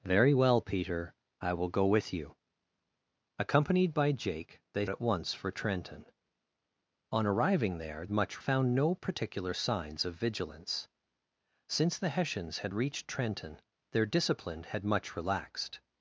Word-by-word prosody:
"Very 100 +10 +7
well, 130 -3 +6
Peter, 90 -3 -3 0.3
I 90 - -1
will 90 0 -1
go 95 +2 +3
with 105 +2 +3
you." 80 -6 -6 1.0
Accompanied 180 +4 +4
by 145 -2 +4
Jake 85 - -5
they 100 0 0
at 95 - -5
once 110 -8 +1
for - - -5
Trenton. 95 -4 -4 1.1
On 110 -1 +2
arriving 100 - +3
there 80 +1 -8
much 105 -2 0
found 130 -2 +2
no 155 +7 +4
particular 110 - -4
signs 85 -11 -1
of 90 -1 -5
vigilance. 110 +4 -3 0.8
Since 155 +2 +2
the 180 -4 -1
Hessians 140 - -2
had 100 -1 -5
reached 125 +8 -2
Trenton 105 - -4 0.3
their 110 -1 +3
discipline 105 - 0
had 105 +4 -5
much 105 -2 0
relaxed. 95 +1 -3
105 Hz, 140 wpm, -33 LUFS, 90-135 Hz, 1.1 s, Very